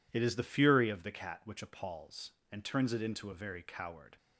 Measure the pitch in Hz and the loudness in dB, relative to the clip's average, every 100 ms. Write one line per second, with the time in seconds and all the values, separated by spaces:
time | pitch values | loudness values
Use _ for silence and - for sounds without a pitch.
0 | _ 117 120 117 120 - 143 135 113 98 | _ 0 0 0 -2 6 8 8 6 0
1 | 104 - 92 82 - 98 - - 95 80 | -8 -8 -10 -10 -10 -12 -12 -10 -8 -8
2 | 76 - - _ _ 104 - 135 131 117 | -12 -16 -16 _ _ -10 -2 2 2 2
3 | 110 107 101 90 104 90 - - 87 82 | -2 -4 -8 -8 -8 -10 -12 -10 -10 -10
4 | 71 - _ | -18 -20 _